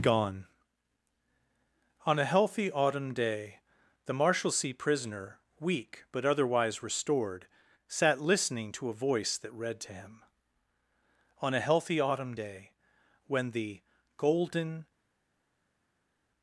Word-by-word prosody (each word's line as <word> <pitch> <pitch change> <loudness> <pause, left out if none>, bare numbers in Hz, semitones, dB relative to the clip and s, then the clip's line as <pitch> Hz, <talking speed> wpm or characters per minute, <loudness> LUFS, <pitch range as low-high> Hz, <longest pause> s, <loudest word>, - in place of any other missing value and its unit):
Gone 105 -7 +2 1.6
On 155 -1 +5
a 145 - +4
healthy 200 +3 +3
autumn 140 -1 +1
day, 105 -4 -3 0.5
the 135 - -2
Marshalsea 150 -1 +3
prisoner, 115 -9 -3 0.2
weak 175 +2 -3
but 130 +1 -4
otherwise 125 -6 +3
restored, 100 -11 -1 0.4
sat 150 -4 +4
listening 150 - +2
to 125 +3 -6
a - - -4
voice 115 -2 0
that - - -13
read 115 0 -6
to 105 - -9
him. 100 +4 -17 1.2
On 135 -1 +1
a 130 - +3
healthy 160 +4 +2
autumn 135 -3 0
day; 100 -4 -10 0.6
when 130 -3 -1
the 105 -5 -5 0.4
golden 160 +1 0
130 Hz, 110 wpm, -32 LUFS, 110-150 Hz, 1.6 s, On